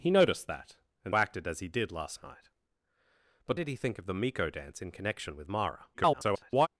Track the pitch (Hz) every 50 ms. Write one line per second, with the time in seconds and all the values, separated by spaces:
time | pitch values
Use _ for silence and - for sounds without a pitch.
0 | - 170 185 196 180 123 85 - - - 80 69 - - - _ _ _ _ _
1 | _ 98 101 107 107 - - 92 80 87 82 - 95 87 - 123 110 - 87 82
2 | 76 - - - - - - - _ _ _ _ _ _ _ _ _ _ _ _
3 | _ _ _ _ _ _ _ _ _ - 127 170 170 143 135 - - 127 107 -
4 | 90 95 92 95 113 131 127 - 87 78 - 78 71 71 - - 92 90 - -
5 | 98 104 107 - - - 76 73 76 80 101 107 104 85 - - - _ _ -
6 | 185 165 143 - - 107 98 - - - - 131 151 - _